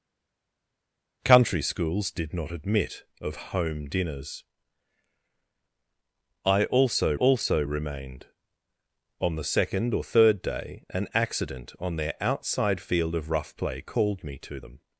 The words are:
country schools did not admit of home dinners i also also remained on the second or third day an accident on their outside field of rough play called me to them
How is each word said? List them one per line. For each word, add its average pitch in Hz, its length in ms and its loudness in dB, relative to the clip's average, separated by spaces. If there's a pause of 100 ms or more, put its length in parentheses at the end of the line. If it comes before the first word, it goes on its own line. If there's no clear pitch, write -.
(1200)
country 123 380 8
schools 87 500 -2
did 78 220 -6
not 80 180 -4
admit 85 520 -2 (180)
of 80 140 -6
home 80 520 -4
dinners 73 560 -4 (2000)
i 98 200 4
also 120 500 2
also 92 500 2
remained 71 640 -4 (960)
on 87 140 0
the 78 100 -4
second 101 480 0
or 82 100 -2
third 110 380 4
day 69 480 -6
an 98 240 -4
accident 69 680 -4
on 87 180 -4
their 76 240 -2
outside 107 600 -2
field 82 340 0
of 78 140 -4
rough 78 280 -2
play 67 240 -4
called 104 420 -2
me 69 160 -6
to 69 220 -10
them 62 220 -14 (200)